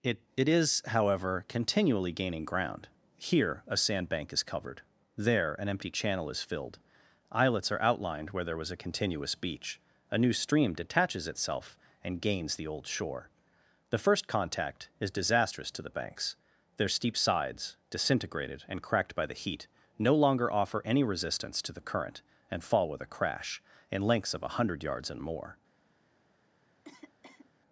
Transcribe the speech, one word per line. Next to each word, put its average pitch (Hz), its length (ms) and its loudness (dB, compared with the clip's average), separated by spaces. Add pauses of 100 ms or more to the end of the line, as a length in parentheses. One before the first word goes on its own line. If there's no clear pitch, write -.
It 120 140 0 (180)
it 135 140 4
is, 160 380 4
however, 95 600 2
continually 120 640 2
gaining 85 320 -2
ground; 76 440 -4 (300)
here 101 500 2
a 104 100 0
sandbank 87 560 -2
is - 80 0
covered, - 400 -6 (340)
there 104 440 4
an 101 100 -2
empty 98 220 -4
channel 92 400 -2
is - 100 -6
filled, 69 380 -6 (520)
islets 117 400 2
are 104 100 -2
outlined 85 500 0
where 92 120 -2
there 85 140 -2
was 80 140 -6
a - 140 -10
continuous 82 500 -2
beach, - 440 -8 (300)
a - 80 0
new 117 160 4
stream 135 400 2
detaches 85 540 0
itself - 500 -4 (260)
and 90 160 -4
gains 90 360 0
the 78 100 -8
old 78 220 -6
shore. 67 420 -6 (640)
The 113 120 0
first 202 240 4
contact 85 640 -2 (100)
is 95 120 -2
disastrous 107 580 2
to - 140 -10
the - 120 -12
banks; - 400 -6 (420)
their 101 120 2
steep - 260 0
sides, 76 640 0 (140)
disintegrated 71 800 0
and 98 120 -6
cracked - 320 0
by 78 120 0
the - 160 -10
heat, - 260 -6 (300)
no 120 180 4
longer 135 340 4
offer 104 360 0
any 131 180 4
resistance 85 600 -4
to - 100 -8
the - 100 -14
current, - 380 -4 (280)
and 92 140 -6
fall 95 240 4
with 73 140 -8
a - 100 -14
crash, - 500 -4 (300)
in 98 100 0
lengths 110 320 2
of - 80 -6
a - 140 -6
hundred 95 260 0
yards 69 280 -4
and 76 100 -8
more. 80 380 -8 (2250)